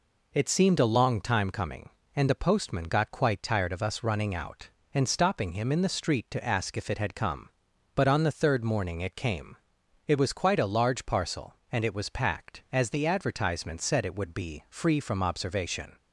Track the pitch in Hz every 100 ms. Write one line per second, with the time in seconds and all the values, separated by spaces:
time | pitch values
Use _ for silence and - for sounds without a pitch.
0 | _ _ _ 147 131 - 190 170 120 117
1 | 127 110 - 117 95 95 85 64 - _
2 | _ - 135 131 170 208 - 87 85 107
3 | 107 - 127 98 - 110 90 87 107 -
4 | 113 104 104 87 73 - - _ _ 143
5 | 127 - 175 - 92 92 117 156 185 -
6 | - 135 - 123 123 98 - - - 101
7 | 104 - 104 67 52 _ _ _ _ -
8 | 135 147 160 - 156 131 113 110 87 85
9 | 92 - 123 85 55 - _ _ _ _
10 | - 135 139 - 185 196 104 107 120 127
11 | - 104 85 - - _ _ 123 110 98
12 | 101 - 123 - - - _ 131 123 151
13 | 151 190 135 - 98 85 85 82 - 139
14 | 101 101 90 90 87 76 _ - 165 147
15 | - 98 90 - 95 98 87 - 73 -
16 | _